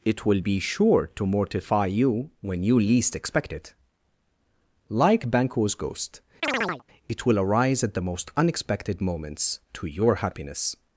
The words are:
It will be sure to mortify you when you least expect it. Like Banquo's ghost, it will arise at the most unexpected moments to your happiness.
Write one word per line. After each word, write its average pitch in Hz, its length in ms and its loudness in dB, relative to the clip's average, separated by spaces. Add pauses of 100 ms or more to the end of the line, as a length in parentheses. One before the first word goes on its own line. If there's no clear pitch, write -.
It 110 220 0
will 101 160 4
be 98 200 0
sure 170 560 2
to 104 100 -2
mortify 101 600 0
you 117 440 0 (100)
when 92 240 -4
you 120 160 4
least 113 360 2
expect - 360 -4
it. - 220 -12 (1120)
Like 147 420 2
Banquo's 120 440 2
ghost, - 480 -8 (840)
it - 180 -6
will 117 120 4
arise 117 460 2
at 104 100 -2
the 92 80 -2
most 90 360 -6
unexpected 104 640 -2
moments 78 580 -4 (140)
to - 120 -8
your 101 300 2
happiness. - 600 -6 (180)